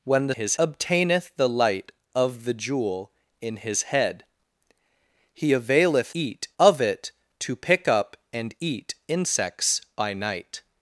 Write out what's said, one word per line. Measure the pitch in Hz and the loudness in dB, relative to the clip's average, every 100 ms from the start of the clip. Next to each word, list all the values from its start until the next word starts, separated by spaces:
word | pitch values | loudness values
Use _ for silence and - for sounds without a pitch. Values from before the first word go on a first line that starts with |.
When | 127 135 | 2 0
the | 139 | 0
his | 127 104 - | -4 -4 0
obtaineth | 160 147 - 175 175 175 - - | 0 -2 -2 0 2 0 -2 -2
the | 127 | 0
light | 120 117 95 - _ _ | 4 2 0 -8 _ _
of | 127 127 120 | -2 -2 -2
the | 117 | -6
jewel | 113 113 139 107 92 101 _ _ _ | -6 -4 -2 -2 -4 -10 _ _ _
in | 113 110 | -10 -8
his | 113 104 | -6 -6
head, | - 139 104 87 _ _ _ _ _ _ _ _ _ _ _ | -2 0 0 -4 _ _ _ _ _ _ _ _ _ _ _
he | - 151 | -4 2
availeth | 131 113 139 175 139 - | 2 4 4 4 2 0
eat | 170 139 95 - - | -4 -6 -6 -14 6
of | 185 147 | 6 6
it | 110 95 - _ _ _ | 0 0 -8 _ _ _
to | - | -8
pick | 123 - 180 - | -6 0 2 4
up | 110 - - _ | 2 0 -12 _
and | 120 113 - | -8 -8 -6
eat | 170 127 - - - | -6 -6 -8 -14 -4
insects | 170 175 - 92 - - - - | -2 -2 -2 -4 -2 -2 -2 -6
by | - 104 | -6 -4
night. | 98 104 92 - - _ _ | -4 -6 -6 -10 -18 _ _